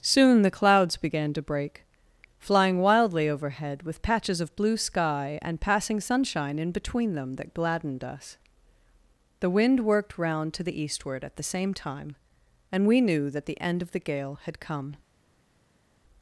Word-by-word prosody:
Soon 260 -4 +7
the 190 -2 +5
clouds 195 -4 +5
began 155 -2 -2
to 155 - -5
break, 145 0 -6 0.5
flying 190 -3 +4
wildly 195 -6 +4
overhead 145 0 -6
with 160 -1 -9
patches 205 -6 0
of 165 -1 -6
blue 215 +2 +1
sky 150 -9 -1
and 165 -1 -6
passing 210 +1 +1
sunshine 185 - -1
in 165 +3 -3
between 220 +2 -3
them 130 -4 -6
that 135 - -12
gladdened 165 -5 -3
us. - - -12 1.0
The 185 - +1
wind 235 +5 +4
worked 210 -1 +1
round 160 -2 -2
to 180 - -5
the 175 -3 -5
eastward 135 -2 -6
at - - -12
the 155 - -10
same 190 +5 -3
time, 145 -1 -10 0.6
and 195 +2 +2
we 235 +4 +6
knew 160 - +2
that 145 0 -7
the - - -8
end 175 0 -2
of 175 - -14
the 190 - -4
gale 140 -3 -6
had 170 - -10
come. 145 -2 -8
170 Hz, 165 wpm, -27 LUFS, 150-200 Hz, 1.0 s, Soon